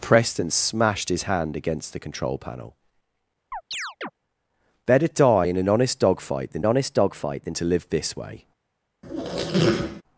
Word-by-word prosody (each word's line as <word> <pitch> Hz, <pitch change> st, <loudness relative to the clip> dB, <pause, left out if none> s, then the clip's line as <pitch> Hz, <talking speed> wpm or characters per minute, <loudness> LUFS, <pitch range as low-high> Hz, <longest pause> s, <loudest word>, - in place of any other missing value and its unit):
Preston 115 Hz, -7 st, +3 dB
smashed 110 Hz, 0 st, +2 dB
his 90 Hz, -2 st, -1 dB
hand 80 Hz, -6 st, -2 dB
against 80 Hz, 0 st, -5 dB
the -, -, -8 dB
control 65 Hz, +2 st, -6 dB
panel. 60 Hz, -1 st, -14 dB, 2.1 s
Better 130 Hz, +7 st, +5 dB
die 120 Hz, -, +5 dB
in 90 Hz, +1 st, -1 dB
an 95 Hz, +2 st, 0 dB
honest 120 Hz, +5 st, +3 dB
dogfight 70 Hz, -8 st, 0 dB
than -, -, -7 dB
honest 130 Hz, +4 st, +2 dB
dogfight 75 Hz, -8 st, -1 dB
than 85 Hz, -2 st, -8 dB
to 85 Hz, -, -4 dB
live 85 Hz, -1 st, -1 dB
this -, -, -2 dB
way! -, -, -13 dB
90 Hz, 130 wpm, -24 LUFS, 80-115 Hz, 2.1 s, Better